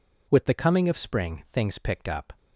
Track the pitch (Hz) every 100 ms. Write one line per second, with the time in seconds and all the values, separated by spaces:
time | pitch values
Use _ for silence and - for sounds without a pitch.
0 | _ _ _ 139 - 127 165 180 180 165
1 | - 113 87 80 - - 104 - - 92
2 | - 76 - - _